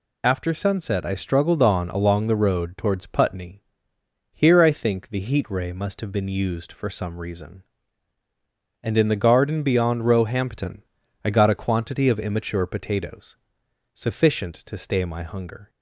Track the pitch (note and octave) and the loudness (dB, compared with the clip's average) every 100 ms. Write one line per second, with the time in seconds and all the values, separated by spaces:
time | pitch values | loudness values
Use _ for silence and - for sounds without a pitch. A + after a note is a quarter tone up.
0 | _ _ B2+ C3 - D#3+ G3 C#3 - G2 | _ _ -2 0 -2 0 0 -2 -2 -2
1 | D#2+ F#2+ - C3+ D3+ E3 A#2+ F#2 F2 G2 | -2 -6 0 0 2 4 4 4 -2 0
2 | G#2 G#2 A2 A2 G2+ F2+ E2+ F2+ G#2+ F#2 | 2 2 2 2 2 2 -2 -4 -2 -2
3 | - - B2+ F#2 F2 G2+ _ _ _ _ | -4 0 0 -2 -14 -18 _ _ _ _
4 | _ _ _ _ D#3 F3 D#3+ D3+ A2 F#2 | _ _ _ _ 4 6 4 2 -2 -4
5 | - G2+ G2+ C#3+ - F#2+ F2 F2+ G2+ - | -6 -6 -2 -2 -2 -4 -4 -4 -6 -6
6 | G#2 G2+ G2 F#2+ F#2+ E2+ - - - - | -6 -4 -2 -2 -2 -4 -10 -10 -8 -6
7 | F2+ E2+ E2+ E2+ D#2 F#2 _ _ _ _ | -8 -6 -10 -10 -14 -18 _ _ _ _
8 | _ _ _ _ _ _ _ _ A2+ A2 | _ _ _ _ _ _ _ _ -2 2
9 | G#2+ G#2 A2+ B2 C#3 D#3 C#3 A#2+ A#2 A#2+ | 2 4 4 4 2 0 0 2 2 0
10 | A#2 A#2+ A2 B2+ C3 - F#2 F#2+ _ _ | 2 2 2 0 -4 -4 -8 -8 _ _
11 | _ _ A2 G#2+ G#2+ G#2 - A2+ A2+ C3 | _ _ 0 4 4 4 0 -2 -2 0
12 | C3+ G#2 G2+ G#2+ - G2+ F2+ G2 - G2+ | 0 0 -2 -4 -2 -2 -2 -4 -4 -4
13 | F2+ - - _ _ _ _ _ _ _ | -4 -14 -20 _ _ _ _ _ _ _
14 | A#2+ - D#3+ - F2 - - F#2+ - G2 | -6 2 2 2 -8 -10 -12 -12 -2 -2
15 | F2+ E2 E2 F#2+ F2+ - G2+ _ | -2 -6 -8 -8 -10 -14 -20 _